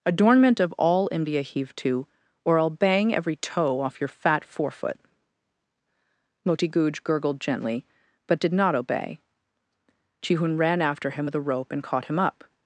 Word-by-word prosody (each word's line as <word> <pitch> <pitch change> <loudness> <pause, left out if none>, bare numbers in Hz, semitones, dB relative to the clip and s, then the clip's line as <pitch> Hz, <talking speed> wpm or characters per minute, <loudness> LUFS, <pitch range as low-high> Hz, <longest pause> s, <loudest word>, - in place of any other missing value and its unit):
Adornment 235 +7 +6
of 180 -2 +2
all 180 +4 +3
India, 150 -2 -1
heave 135 -1 -7
to, 130 +1 -2 0.4
or 165 0 +4
I'll 160 0 +3
bang 195 +7 +3
every 160 -2 -1
toe 140 -6 -1
off 135 +1 -5
your 140 - -1
fat - - +1
forefoot!' - - -5 1.4
Moti 175 -1 +1
Guj 155 -2 0
gurgled 150 -3 -1
gently, 115 -1 -3 0.4
but 175 - +1
did 175 -1 0
not 190 -1 +3
obey. 125 - -4 1.0
Chihun 165 -2 0
ran 165 +2 +2
after 145 -2 -1
him 145 +1 -5
with 145 +1 -5
a 150 - 0
rope 130 -2 -4
and 145 - -5
caught 130 -2 -3
him 155 +3 -3
up. 190 - -1
160 Hz, 160 wpm, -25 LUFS, 140-175 Hz, 1.4 s, Adornment